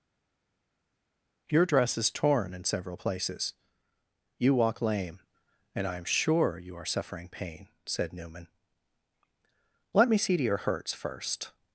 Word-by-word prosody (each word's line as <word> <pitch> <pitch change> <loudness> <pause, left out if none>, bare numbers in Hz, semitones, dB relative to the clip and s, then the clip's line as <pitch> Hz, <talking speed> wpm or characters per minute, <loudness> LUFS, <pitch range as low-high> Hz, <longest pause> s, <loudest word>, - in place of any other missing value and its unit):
'Your 165 +4 +5
dress 135 -7 +3
is 115 - +4
torn 125 -12 +1
in 90 - -11
several 90 -1 -2
places; 95 -1 -2 0.9
you 135 +2 +5
walk 115 0 +2
lame, 100 -7 -2 0.6
and 95 - -2
I 90 -2 -3
am 90 - -9
sure 155 - +3
you 90 0 -13
are 85 - -12
suffering 90 +1 -4
pain,' 85 -5 -10 0.2
said - - -2
Newman. 85 -1 -12 1.5
'Let 230 +4 +7
me 220 - +5
see 185 -4 +2
to 140 - -1
your 100 -4 0
hurts - - -1
first. - - -5
100 Hz, 140 wpm, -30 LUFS, 90-140 Hz, 1.5 s, Let